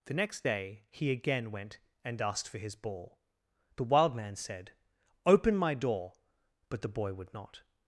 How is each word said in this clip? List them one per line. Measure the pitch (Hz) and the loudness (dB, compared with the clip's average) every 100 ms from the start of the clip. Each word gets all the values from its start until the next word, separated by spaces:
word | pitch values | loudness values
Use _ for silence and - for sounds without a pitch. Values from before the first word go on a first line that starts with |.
The | - | -4
next | 147 208 - | -2 -2 -2
day | 139 101 95 104 _ | -2 -2 -4 -12 _
he | - 147 | -4 -2
again | 127 151 131 113 | 0 0 -2 -2
went | 104 104 - _ _ | -8 -10 -16 _ _
and | 123 117 | -8 -2
asked | 104 101 - | -2 -2 -6
for | 107 | -8
his | 107 | -8
ball; | - 110 95 87 _ _ _ _ _ _ - | -8 -8 -8 -12 _ _ _ _ _ _ -6
the | |
wild | 120 143 160 | 6 6 6
man | 120 104 | 0 -8
said: | 101 - 95 92 _ _ _ _ _ 170 | -10 -10 -10 -12 _ _ _ _ _ 6
'Open | 196 226 202 | 8 8 2
my | 170 | 0
door,' | 135 127 101 90 _ _ _ _ _ _ | 0 0 0 -4 _ _ _ _ _ _
but | 113 | -6
the | 110 | -4
boy | 113 101 | -2 -4
would | 95 92 | -4 -10
not. | 110 98 - _ _ | -12 -14 -18 _ _